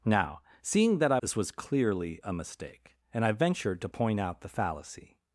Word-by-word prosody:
Now, 105 -2 +2 0.2
seeing 215 0 +4
that 155 -4 +4
I 130 - +5
this 115 - -2
was 105 -4 -1
clearly 100 - -1
a 100 - -6
mistake, 85 -7 -10 0.2
and 115 0 +1
I 110 - +4
ventured 105 - 0
to - - -5
point 110 -3 0
out 90 -3 -4
the - - -12
fallacy. - - -6
110 Hz, 190 wpm, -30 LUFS, 95-140 Hz, 0.2 s, I